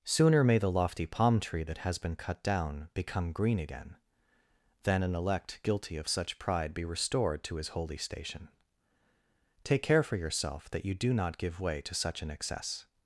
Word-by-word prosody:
Sooner 160 -2 +7
may 120 -3 +8
the 100 -4 +2
lofty 90 -2 +1
palm 115 +7 +4
tree 85 -5 -4
that 80 0 -8
has 90 -2 -2
been 85 -1 -5
cut 90 +1 -7
down 80 -6 -2
become 95 -2 -3
green 105 +5 +2
again, 75 - -9 0.9
than 95 -2 +3
an 90 -1 0
elect 90 +2 -2
guilty 100 -5 -1
of 75 - -8
such - - -1
pride 85 -5 -1
be 85 - -5
restored 85 -2 0
to 85 - -6
his 80 0 -5
holy 80 -3 -6
station. - - -7 1.1
Take 140 -2 +2
care 155 0 +7
for 115 - -3
yourself 80 -5 -3
that - - -5
you 95 - -1
do 120 +7 +1
not 90 -8 0
give 90 0 -5
way 85 -6 -2
to - - -9
such - - -1
an 75 - -6
excess.' 75 - -5
90 Hz, 190 wpm, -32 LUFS, 80-100 Hz, 1.1 s, may